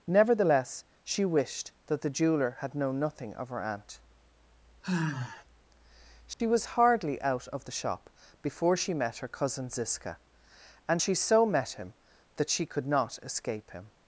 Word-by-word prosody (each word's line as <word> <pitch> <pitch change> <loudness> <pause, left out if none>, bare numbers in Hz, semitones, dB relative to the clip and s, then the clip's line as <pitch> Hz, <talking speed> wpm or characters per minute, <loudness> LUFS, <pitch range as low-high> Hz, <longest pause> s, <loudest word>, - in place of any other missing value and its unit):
Nevertheless 195 - +5 0.2
she 200 - 0
wished 150 -8 0 0.2
that 150 -2 -1
the 150 - -1
jeweller 145 -4 +2
had 140 0 -7
known 135 -2 -1
nothing 145 -8 -4
of 125 - -8
her 120 -1 -6
aunt. 105 - -7 2.2
She 230 - -3
was 230 -1 +3
hardly 235 - +4
out 130 -2 -1
of - - -8
the - - -12
shop - - -4 0.3
before 170 +5 +2
she 180 0 0
met 120 -6 -2
her 125 - -8
cousin 130 0 -3
Ziska, 120 -1 -3 0.7
and 165 +1 +3
she 190 +3 +3
so 220 +5 +6
met 210 - +1
him - - -12 0.4
that - - -1
she 170 - +2
could 145 -2 -5
not 140 -5 +1
escape 105 0 -5
him. 95 +5 -15
145 Hz, 155 wpm, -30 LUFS, 125-180 Hz, 2.2 s, so